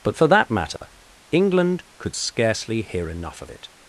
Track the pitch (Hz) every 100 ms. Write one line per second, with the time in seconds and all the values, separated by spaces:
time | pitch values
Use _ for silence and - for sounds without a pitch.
0 | - - 160 202 214 107 78 - - -
1 | - - - 160 196 180 175 180 - -
2 | - - - - 113 107 - 113 101 90
3 | 82 85 80 - 62 - - -